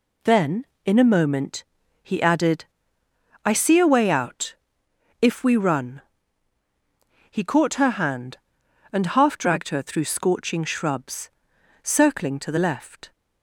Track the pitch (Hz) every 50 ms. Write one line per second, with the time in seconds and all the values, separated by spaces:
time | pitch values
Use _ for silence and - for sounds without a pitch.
0 | _ _ _ _ _ 226 226 208 160 135 175 226 277 _ _ _ _ 196 196 240
1 | 254 240 214 175 156 143 139 135 139 - - - - _ _ _ _ _ _ _
2 | _ - 185 - - 170 170 160 175 165 160 - - _ _ _ _ _ _ _
3 | _ _ _ _ _ _ _ _ _ - 220 - - - 320 349 359 320 269 240
4 | 226 196 160 135 123 - - _ - - - _ _ _ _ _ _ _ _ _
5 | _ _ _ _ - 240 - - - 254 240 226 190 185 160 139 123 123 127 139
6 | _ _ _ _ _ _ _ _ _ _ _ _ _ _ _ _ _ _ _ _
7 | _ _ _ _ _ _ _ 220 190 - - 202 240 - - - 277 262 214 -
8 | 175 143 131 123 123 127 127 _ _ _ _ _ _ _ _ _ _ _ - 196
9 | 196 175 - 262 285 302 - _ - 180 165 156 - - 160 139 131 - - 165
10 | 151 - - - - 185 185 - - - - 165 160 - - - - 156 139 131
11 | - - - - - - _ _ _ _ _ _ _ _ _ _ _ - - -
12 | 294 294 - - 180 139 135 139 - - 147 165 180 175 135 - - - - _
13 | - - _ _ _ _ _ _